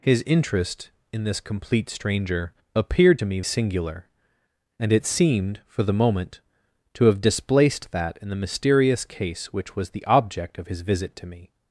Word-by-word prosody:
His 125 -3 +3
interest 130 - 0 0.2
in 110 -1 -5
this 105 -1 -2
complete 110 +1 -3
stranger 95 -4 -3 0.2
appeared 180 +11 +5
to 110 - -4
me 95 -2 -3
singular, 90 -6 -3 0.7
and 110 -1 -2
it 110 - +4
seemed 105 - +1
for 115 - -2
the 100 0 0
moment 105 -5 0 0.5
to 120 - +3
have 100 -3 +5
displaced 135 +5 +3
that 85 -2 -4
in 100 - -11
the 100 - -5
mysterious 130 +6 +2
case 90 -5 -8
which - - -7
was - - -5
the - - -10
object 95 -5 +2
of 90 - -10
his 90 -1 -8
visit 95 0 -3
to 90 - -14
me. 90 +1 -18
100 Hz, 170 wpm, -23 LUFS, 90-115 Hz, 0.7 s, appeared